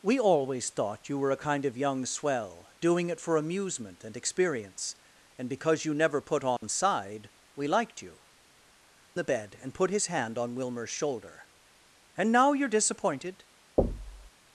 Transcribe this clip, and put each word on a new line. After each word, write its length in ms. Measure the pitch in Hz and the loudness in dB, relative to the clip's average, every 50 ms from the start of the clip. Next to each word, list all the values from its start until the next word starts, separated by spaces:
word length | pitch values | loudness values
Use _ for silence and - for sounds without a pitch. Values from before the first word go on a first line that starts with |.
| - | 4
We 160 | 185 254 277 | 2 2 4
always 520 | 220 202 175 147 135 131 135 123 - - | 6 6 6 6 4 0 -2 -4 -4 -4
thought 380 | - - 123 101 107 - - - | -2 -2 -2 -2 -2 -8 -6 -6
you 100 | 139 139 | -2 0
were 100 | 139 135 | 2 2
a 80 | 135 | 0
kind 260 | 135 - 151 143 143 135 | 0 0 0 0 0 0
of 140 | 143 110 | -2 -2
young 300 | 120 139 139 135 131 127 | 0 -2 0 0 -2 -4
swell 640 | 120 - - - 147 135 123 110 92 85 85 - - - - | -4 -6 -2 0 0 0 0 -2 -6 -12 -18 -20 -20 -10 0
doing 320 | - 170 170 175 175 170 | 2 4 4 4 2 -2
it 80 | 170 160 | -4 -6
for 180 | - 170 165 | 0 2 2
amusement 680 | 156 151 160 180 196 196 185 - - 113 95 87 - - | 2 2 0 -2 -2 -2 -4 -6 -6 -8 -10 -12 -14 -14
and 140 | 110 107 | -12 -12
experience 800 | 123 - - - - 180 175 143 117 104 95 92 - - - - - _ - _ - _ _ - | -6 -6 -4 2 2 2 2 2 -2 -6 -10 -10 -8 -8 -8 -10 -12 _ -20 _ -20 _ _ -10
and 100 | - 127 | -8 -6
because 380 | 120 135 127 - 160 160 143 - | -6 -6 0 2 2 2 4 2
you 80 | 156 147 | -2 2
never 280 | 147 160 160 147 139 | 2 2 2 2 0
put 220 | - - 160 143 139 | -2 0 -2 0 2
on 240 | 131 123 120 - | 2 0 0 0
side, 640 | 104 - - 180 196 190 127 95 98 107 110 107 107 _ - _ _ _ | -4 -2 2 2 2 2 0 -4 -6 -12 -14 -14 -18 _ -20 _ _ _
we 120 | 143 143 | -6 0
liked 340 | 143 175 226 233 - - - | 2 2 2 0 -2 -10 -16
you." 200 | - 90 80 - - _ _ _ _ _ _ _ _ _ _ _ _ _ _ _ _ _ _ | -16 -16 -18 -20 -20 _ _ _ _ _ _ _ _ _ _ _ _ _ _ _ _ _ _
The 80 | 180 156 | -6 -2
bed 320 | - 135 113 107 98 - - | -2 -2 -2 -2 -10 -16 -12
and 140 | - 131 - | -12 -12 0
put 160 | - 185 180 | 0 0 2
his 160 | 196 208 - | 2 -2 -2
hand 320 | - 175 151 120 113 113 123 | 0 -2 -2 -2 -2 -2 -2
on 160 | 120 120 120 | -2 -2 -4
Wilmer's 360 | 127 131 127 123 120 113 - | -4 -4 -4 -4 -6 -8 -8
shoulder. 580 | - - 156 147 131 110 101 90 82 - - - _ _ _ _ _ _ _ _ _ _ _ _ _ | -4 -2 -2 -2 -2 -4 -8 -14 -20 -20 -20 -20 _ _ _ _ _ _ _ _ _ _ _ _ _
"And 140 | - 190 226 | -2 0 4
now 220 | 226 240 262 285 | 6 6 6 6
you're 160 | 294 269 285 247 | 4 2 0 2
disappointed?" 760 | 208 214 208 - 226 - - 190 147 131 - 180 190 - - _ _ _ _ _ _ - - - - - - - - - - - _ _ _ _ | 2 2 2 2 0 0 -2 -2 -2 -2 -8 -12 -12 -14 -20 _ _ _ _ _ _ 2 2 2 -2 -8 -10 -14 -16 -18 -20 -20 _ _ _ _